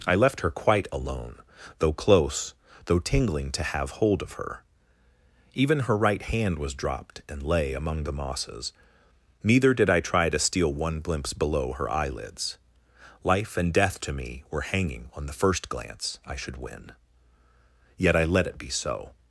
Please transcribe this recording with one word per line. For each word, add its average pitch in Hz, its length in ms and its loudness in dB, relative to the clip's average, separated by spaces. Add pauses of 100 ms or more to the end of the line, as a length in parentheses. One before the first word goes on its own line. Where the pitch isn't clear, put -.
I 90 80 4
left 123 260 4
her 87 80 0
quite 107 420 2
alone; 65 520 -6 (340)
though 78 160 2
close, - 600 4 (300)
though 87 120 4
tingling 82 540 0
to - 120 -4
have 71 380 -4
hold 104 220 4
of - 100 -12
her. - 300 -10 (920)
Even 139 280 2
her 113 140 2
right 104 260 2
hand 107 360 0
was 71 160 -4
dropped - 560 -6
and 71 140 -10
lay 73 300 0
among 78 300 -4
the 73 100 -4
mosses. 67 600 -8 (680)
Neither 127 320 6
did 107 140 4
I 87 100 6
try 82 300 2
to 76 100 0
steal 82 340 2
one 78 280 -4
glimpse 76 320 -4
below 73 400 -2
her 62 160 -4
eyelids. 62 680 -6 (680)
Life 95 340 0
and 87 140 2
death 95 300 4
to - 120 -6
me 62 360 -8
were 73 220 -4
hanging 67 420 -2
on 73 140 -8
the 69 100 -10
first 95 320 2
glance - 560 -10
I 69 100 -8
should 65 220 -10
win; 55 360 -12 (1000)
yet 85 200 4
I 82 80 6
let 87 240 2
it - 100 -10
be - 120 -12
so. - 420 -6 (200)